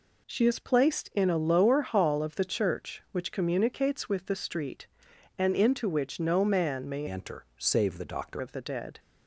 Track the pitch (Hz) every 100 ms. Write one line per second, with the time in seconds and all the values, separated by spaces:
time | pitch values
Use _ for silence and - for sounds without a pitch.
0 | _ _ - - 233 - - 247 285 -
1 | - - 185 165 156 170 208 277 254 214
2 | 160 147 156 - 190 - 202 139 - -
3 | _ 180 - - 170 180 233 - 269 277
4 | - 190 - 196 - 175 143 - - _
5 | _ - - - 190 170 220 262 208 156
6 | 135 - 165 180 208 196 165 135 139 143
7 | 147 92 - 67 _ _ - 120 101 85
8 | 85 71 - - 127 139 123 127 117 -
9 | _ _